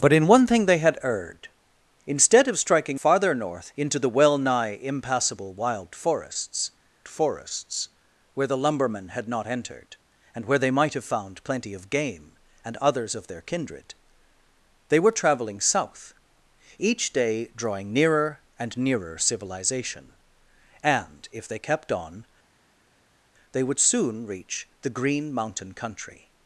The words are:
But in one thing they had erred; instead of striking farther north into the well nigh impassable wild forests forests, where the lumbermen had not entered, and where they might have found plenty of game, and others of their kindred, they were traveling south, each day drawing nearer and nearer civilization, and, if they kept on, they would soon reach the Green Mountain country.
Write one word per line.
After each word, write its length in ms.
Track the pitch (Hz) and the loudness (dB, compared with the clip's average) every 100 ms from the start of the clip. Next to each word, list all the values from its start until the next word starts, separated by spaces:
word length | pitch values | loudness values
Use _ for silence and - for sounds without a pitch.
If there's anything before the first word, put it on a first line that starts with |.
But 100 | 143 | 6
in 140 | 156 | 6
one 220 | 156 254 247 | 8 8 8
thing 180 | 233 | 4
they 140 | 190 170 | 4 4
had 180 | 160 - | 4 2
erred; 460 | 131 107 82 - - _ _ _ _ _ - | -4 -4 -6 -14 -20 _ _ _ _ _ -8
instead 400 | 143 - 226 269 | 2 8 8 6
of 100 | 190 | 0
striking 420 | - 165 151 135 | 2 2 2 0
farther 360 | 151 185 190 | 4 4 4
north 380 | 131 98 87 - - | 0 -4 -8 -12 -6
into 220 | 143 147 | -4 0
the 100 | 131 | 2
well 300 | 117 147 143 | 6 6 6
nigh 400 | 135 123 113 104 | 2 0 -2 -6
impassable 720 | 131 139 123 127 - 113 98 | -6 -8 -4 -2 -2 -4 -12
wild 400 | 92 120 107 87 | -4 -4 -4 -8
forests 800 | - 175 135 73 - - - - _ _ _ - | -4 -2 -2 -4 -10 -8 -8 -8 _ _ _ -20
forests, 840 | - 156 78 64 - - - - _ _ _ _ | -2 -2 -2 -10 -12 -10 -10 -10 _ _ _ _
where 140 | - 135 | -4 -2
the 100 | 131 | 0
lumbermen 520 | 143 151 127 104 92 | 0 2 -2 -2 -8
had 200 | 123 110 | -10 -6
not 160 | 117 | -6
entered, 520 | 107 123 113 - _ - _ _ _ | -4 -6 -8 -16 _ -20 _ _ _
and 120 | 120 104 | -12 0
where 100 | 139 | 2
they 140 | 131 | 2
might 240 | 135 151 | 2 2
have 100 | 139 | -2
found 380 | - 117 95 95 | -4 -6 -6 -14
plenty 320 | - 131 110 | -6 -6 -6
of 160 | 95 98 | -12 -4
game, 480 | 139 147 85 73 _ _ _ | -2 -2 -8 -18 _ _ _
and 120 | 113 117 | -14 0
others 380 | 143 131 110 | 0 0 -6
of 120 | 110 - | -8 -10
their 160 | 85 | -14
kindred, 500 | - 175 123 71 - - _ _ _ _ _ _ _ _ _ | -8 -8 -8 -12 -18 -20 _ _ _ _ _ _ _ _ _
they 100 | 151 | 4
were 120 | 208 | 4
traveling 500 | 220 165 135 110 101 | 4 2 2 -2 -2
south, 540 | - 196 131 - - _ _ _ _ _ _ - | 0 0 -2 -12 -20 _ _ _ _ _ _ -2
each 340 | 208 233 - | -2 0 -2
day 360 | 135 117 110 117 | -2 0 -2 -6
drawing 380 | 110 117 98 101 | -6 -6 -4 -2
nearer 480 | 117 160 151 151 147 _ _ | 2 2 2 -2 -6 _ _
and 160 | 117 | -8
nearer 440 | 123 131 123 85 82 | -2 0 0 -4 -4
civilization, 960 | - 113 98 92 90 127 117 - 67 _ _ _ _ _ _ _ | -2 -2 -8 -6 -4 -4 -6 -12 -18 _ _ _ _ _ _ _
and, 460 | 151 131 82 73 - | 0 0 -2 -18 -14
if 160 | 113 - | -14 -10
they 120 | 107 | -10
kept 340 | - 156 - | -4 -4 -2
on, 320 | 101 80 92 113 _ _ _ _ _ _ _ _ _ _ _ _ | -4 -4 -16 -20 _ _ _ _ _ _ _ _ _ _ _ _
they 120 | 127 | -4
would 160 | 131 139 | -2 2
soon 460 | - 247 151 110 110 | 4 4 0 -2 -8
reach 440 | 95 - - - _ | -10 -10 -12 -14 _
the 100 | 139 | -8
Green 440 | 120 135 147 151 | -2 -2 -2 -4
Mountain 400 | 127 110 98 95 | -4 -6 -8 -14
country. 580 | 95 113 104 - - _ _ | -10 -12 -10 -16 -18 _ _